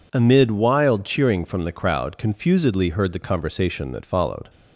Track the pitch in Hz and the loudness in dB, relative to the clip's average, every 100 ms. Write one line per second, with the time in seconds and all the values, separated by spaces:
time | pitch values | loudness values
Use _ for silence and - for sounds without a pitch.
0 | _ 131 117 135 127 104 117 139 147 107 | _ 2 6 6 4 2 2 2 2 0
1 | 98 - 135 95 82 95 82 - 95 73 | -2 0 0 0 -2 -4 -6 -4 -2 -2
2 | 64 - 110 104 170 185 147 92 90 87 | -4 -4 -6 -2 2 2 2 0 -2 0
3 | 95 90 - 92 78 - 92 - 67 57 | -2 -4 -4 -4 -4 -2 -4 -2 -8 -10
4 | - 90 73 50 - _ _ | -4 -2 -2 -6 -14 _ _